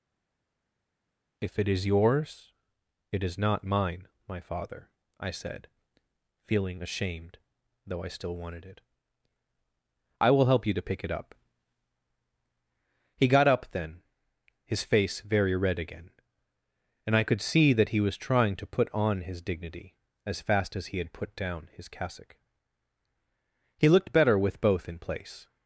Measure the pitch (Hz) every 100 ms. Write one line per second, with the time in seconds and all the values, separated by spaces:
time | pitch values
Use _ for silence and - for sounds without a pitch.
0 | _ _ _ _ _ _ _ _ _ _
1 | _ _ _ _ 101 - 98 95 95 101
2 | 110 139 156 - _ _ _ _ _ _
3 | _ 98 92 87 104 104 98 101 95 92
4 | 92 _ - 92 - 85 87 - - _
5 | _ _ 98 - - - - _ _ _
6 | _ _ _ _ _ 107 95 90 85 -
7 | 98 82 82 - _ _ _ _ - 90
8 | 85 - 87 87 85 85 90 95 _ _
9 | _ _ _ _ _ _ _ _ _ _
10 | _ _ 117 135 127 127 107 101 - 95
11 | 87 82 - - _ _ _ _ _ _
12 | _ _ _ _ _ _ _ _ _ _
13 | _ _ 131 135 143 117 - 92 80 87
14 | _ _ _ _ _ _ _ 107 - 110
15 | 95 - 104 107 95 92 95 90 82 82
16 | 85 _ _ _ _ _ _ _ _ _
17 | - 110 107 107 - 160 147 113 104 107
18 | 101 - - 127 110 95 104 - 117 107
19 | 107 95 90 87 85 85 85 87 - _
20 | _ _ - - - 101 92 101 - 92
21 | 82 - - - 92 85 78 - - -
22 | 87 - - - _ _ _ _ _ _
23 | _ _ _ _ _ _ _ _ 151 180
24 | - 165 135 101 98 - 107 92 - 85
25 | - 80 - - - _